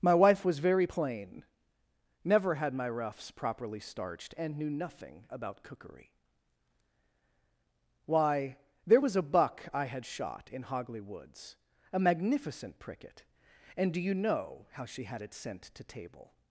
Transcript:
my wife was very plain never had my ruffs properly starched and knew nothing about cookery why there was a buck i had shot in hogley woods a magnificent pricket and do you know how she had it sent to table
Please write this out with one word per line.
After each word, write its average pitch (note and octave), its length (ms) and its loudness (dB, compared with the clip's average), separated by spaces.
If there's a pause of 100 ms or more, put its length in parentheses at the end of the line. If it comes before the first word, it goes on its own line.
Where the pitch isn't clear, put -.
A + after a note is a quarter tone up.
my F3 120 8
wife G3 280 8
was F3 140 2
very F3+ 300 4
plain A#2 600 -6 (760)
never F#3+ 320 4
had C#3+ 180 -2
my B2+ 160 -2
ruffs A2+ 440 -6
properly A2 480 -4
starched - 560 -8
and D#3 200 -6
knew D3+ 140 -4
nothing G#2+ 580 -8
about A#2 360 -10
cookery - 480 -18 (1900)
why D3 540 2 (280)
there A#3 140 10
was B3+ 180 2
a F#3 60 4
buck D3+ 500 2
i C#3 120 0
had B2+ 200 -8
shot - 480 -8
in B2+ 120 -8
hogley A#2+ 360 -6
woods G2 560 -14 (360)
a F#3+ 60 0
magnificent F3 800 0
pricket - 460 -16 (500)
and F#3 160 2
do E3 80 -2
you F#3 140 0
know G#2+ 600 -2
how C3 120 -10
she A#2 200 -10
had G#2+ 180 -8
it G#2 100 -12
sent G2 300 -10
to - 200 -20
table - 540 -16 (140)